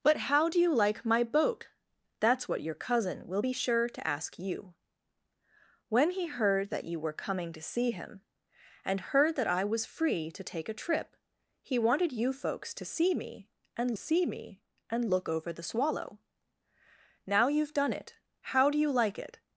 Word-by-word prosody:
"But 305 Hz, +2 st, +6 dB
how 295 Hz, +4 st, +3 dB
do 345 Hz, -, +2 dB
you 345 Hz, -1 st, +5 dB
like 215 Hz, -1 st, +2 dB
my 230 Hz, +1 st, +4 dB
boat? 310 Hz, -, +1 dB, 0.5 s
That's 250 Hz, +3 st, +3 dB
what -, -, -2 dB
your 160 Hz, 0 st, -4 dB
cousin 230 Hz, -, -1 dB
will 195 Hz, +4 st, -1 dB
be 255 Hz, -, 0 dB
sure 240 Hz, -2 st, +1 dB
to -, -, -8 dB
ask 145 Hz, +3 st, -3 dB
you. 185 Hz, -1 st, -6 dB, 1.1 s
When 270 Hz, +10 st, +4 dB
he 365 Hz, -2 st, -3 dB
heard 200 Hz, -8 st, +1 dB
that -, -, -4 dB
you 165 Hz, 0 st, -4 dB
were 155 Hz, 0 st, -3 dB
coming 180 Hz, -1 st, -4 dB
to 160 Hz, -, -13 dB
see 240 Hz, +8 st, 0 dB
him, 200 Hz, -3 st, -11 dB, 0.6 s
and 195 Hz, 0 st, -1 dB
heard 290 Hz, -, +4 dB
that 255 Hz, -5 st, 0 dB
I 180 Hz, +2 st, +2 dB
was 225 Hz, +2 st, 0 dB
free 170 Hz, -, -1 dB
to 190 Hz, -, -10 dB
take 170 Hz, +1 st, -6 dB
a 220 Hz, -, -6 dB
trip, 330 Hz, -1 st, -2 dB, 0.4 s
he 255 Hz, -, -2 dB
wanted 250 Hz, +9 st, +3 dB
you 245 Hz, +2 st, 0 dB
folks 270 Hz, +1 st, -5 dB
to -, -, -8 dB
see 350 Hz, +3 st, +2 dB
me -, -, -7 dB, 0.3 s
and 240 Hz, 0 st, -1 dB
see 335 Hz, -, +1 dB
me 200 Hz, -, -7 dB, 0.3 s
and 230 Hz, -1 st, -1 dB
look 185 Hz, -2 st, +1 dB
over 160 Hz, +1 st, -2 dB
the 170 Hz, -, -12 dB
Swallow. 235 Hz, -, -2 dB, 1.1 s
Now 205 Hz, +4 st, +5 dB
you've 300 Hz, +1 st, +1 dB
done 285 Hz, 0 st, +2 dB
it, -, -, -10 dB, 0.2 s
how 265 Hz, +2 st, +4 dB
do 300 Hz, -, 0 dB
you 300 Hz, -1 st, +3 dB
like 230 Hz, -6 st, +1 dB
it?" -, -, -10 dB
235 Hz, 185 wpm, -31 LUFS, 195-285 Hz, 1.1 s, But